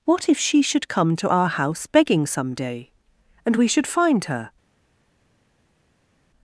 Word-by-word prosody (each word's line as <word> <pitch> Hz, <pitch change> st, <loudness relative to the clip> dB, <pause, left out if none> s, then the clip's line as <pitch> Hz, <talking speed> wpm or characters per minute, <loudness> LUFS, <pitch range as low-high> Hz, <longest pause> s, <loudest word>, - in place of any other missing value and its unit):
"What 335 Hz, +5 st, 0 dB
if 315 Hz, -4 st, +4 dB
she 295 Hz, -1 st, +3 dB
should 290 Hz, +1 st, -1 dB
come 165 Hz, -3 st, 0 dB
to 195 Hz, +2 st, -3 dB
our 180 Hz, -1 st, +2 dB
house 150 Hz, +1 st, -3 dB
begging 255 Hz, -, +3 dB
some 130 Hz, -3 st, -4 dB
day, 125 Hz, -1 st, -9 dB, 0.5 s
and 230 Hz, 0 st, +1 dB
we 240 Hz, 0 st, +3 dB
should 295 Hz, +5 st, +1 dB
find 330 Hz, -, +1 dB
her 120 Hz, -, -8 dB
185 Hz, 150 wpm, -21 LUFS, -, 0.5 s, if